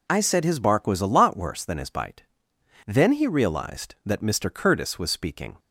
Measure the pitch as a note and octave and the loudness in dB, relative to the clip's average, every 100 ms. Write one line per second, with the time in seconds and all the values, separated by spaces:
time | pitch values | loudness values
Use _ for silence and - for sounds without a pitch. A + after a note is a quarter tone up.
0 | - G3 G3+ F3+ D#3+ D#3 G#2 G#2 - F#2 | 0 0 2 0 0 0 2 2 0 -2
1 | G2 D3 G3+ - E2 - - D#2 C2 - | 2 4 4 2 -8 -8 -8 -6 -6 -8
2 | G1+ - _ _ _ _ _ _ - G#2+ | -8 -12 _ _ _ _ _ _ -2 4
3 | G3 D4 D4 D3+ G#2 D2+ - - - - | 4 4 0 2 0 0 -6 -12 -16 -12
4 | G2+ G#2 G#2+ G#2 F#2+ - G3 C#3 C2+ - | -4 -2 0 -2 -4 0 0 2 -2 -6
5 | E2 - D#2+ - A#1 - _ | -6 -4 -6 -8 -14 -14 _